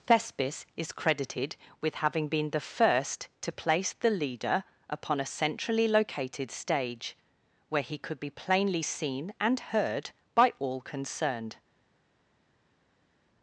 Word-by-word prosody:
Thespis 225 - +3
is 165 -1 -4
credited 145 -2 0 0.2
with 155 0 -1
having 155 0 +1
been 150 0 0
the 155 - 0
first - - +2
to - - -3
place 165 +4 +1
the 230 - +3
leader 155 - 0 0.3
upon 150 -1 -2
a 135 - -1
centrally 225 - +1
located 140 - +1
stage 120 -3 -2 0.5
where 150 -2 +2
he 150 +1 -6
could 155 -1 -7
be 145 - -5
plainly 185 +2 +2
seen 150 +5 -3
and 235 +5 +3
heard 220 - -1 0.2
by 240 +1 +8
all 130 -1 -3
concerned. 135 -4 -4
150 Hz, 125 wpm, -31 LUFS, 135-190 Hz, 0.5 s, by